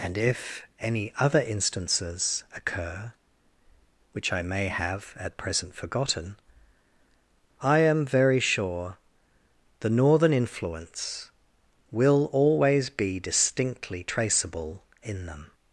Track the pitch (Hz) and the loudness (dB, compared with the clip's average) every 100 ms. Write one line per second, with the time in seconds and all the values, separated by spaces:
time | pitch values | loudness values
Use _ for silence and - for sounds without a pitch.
0 | 90 95 117 127 - - - _ 113 113 | -4 2 2 0 -6 -12 -16 _ -4 -2
1 | 101 - 139 151 113 104 - 101 87 - | -4 0 4 4 2 -2 -2 -4 -2 -2
2 | 87 87 - - - - - - 82 92 | -2 -4 -4 -4 -8 -10 -8 -6 -8 -10
3 | 113 _ _ _ _ _ _ _ _ _ | -14 _ _ _ _ _ _ _ _ _
4 | _ - - 92 87 98 95 - 87 98 | _ -6 -2 -2 -2 -2 -2 -2 -4 -4
5 | - - 95 - 95 95 - - 87 120 | -10 -12 -12 -8 -4 -4 -6 -12 -6 -4
6 | 139 - 87 104 _ _ _ _ _ _ | -2 -4 -6 -14 _ _ _ _ _ _
7 | _ _ _ _ _ _ 131 156 160 156 | _ _ _ _ _ _ 2 4 4 2
8 | 139 131 135 131 - - 95 87 90 95 | 2 4 4 4 2 -2 -2 -4 -8 -12
9 | _ _ _ _ _ _ _ _ 110 117 | _ _ _ _ _ _ _ _ 0 4
10 | 139 156 160 135 117 - 90 82 82 - | 6 6 4 4 0 -4 -8 -8 -12 -12
11 | - - - _ _ _ _ _ _ 110 | -10 -10 -16 _ _ _ _ _ _ 2
12 | 135 143 147 135 147 156 139 139 131 - | 4 6 4 4 4 6 4 4 0 -2
13 | 98 95 90 - - - 127 120 - 90 | -2 -2 -2 0 0 0 -2 -4 -10 -8
14 | 90 - 110 - 87 82 78 90 _ _ | -6 -2 0 0 -2 -6 -8 -10 _ _
15 | - 98 87 76 78 _ _ | -10 -8 -8 -12 -16 _ _